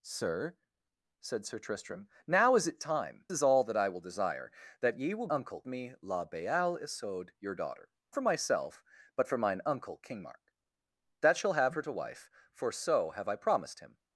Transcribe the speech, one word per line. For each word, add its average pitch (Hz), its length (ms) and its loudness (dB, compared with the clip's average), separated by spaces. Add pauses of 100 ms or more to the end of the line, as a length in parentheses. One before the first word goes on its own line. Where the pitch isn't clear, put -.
Sir, 107 560 -2 (600)
said 107 260 -6
Sir 113 140 -8
Tristram, 175 480 -8 (180)
now 220 300 6
is 185 120 4
it - 120 -6
time; 101 500 -4
is 151 140 0
all 135 220 8
that 107 120 0
I 101 120 4
will 90 120 -4
desire, 87 520 -4 (280)
that 120 180 2
ye 160 160 -2
will 226 140 -4
uncle 131 380 -2
me 127 360 -8
La 92 220 -2
Beale 139 540 0
Isoud, 95 520 -8 (100)
your 98 140 -4
daughter, 82 340 -6 (260)
for 285 60 -2
myself, 139 600 0 (340)
but 127 120 2
for 131 100 0
mine 98 260 2
uncle, - 340 -2
King 110 240 -12
Mark, - 300 -18 (680)
that 165 160 6
shall 202 160 0
have 147 220 4
her 156 80 -4
to 147 100 -6
wife, 73 360 -8 (220)
for 117 220 -4
so 110 400 2
have 101 160 -6
I 104 80 0
promised 120 440 0
him. - 180 -20 (180)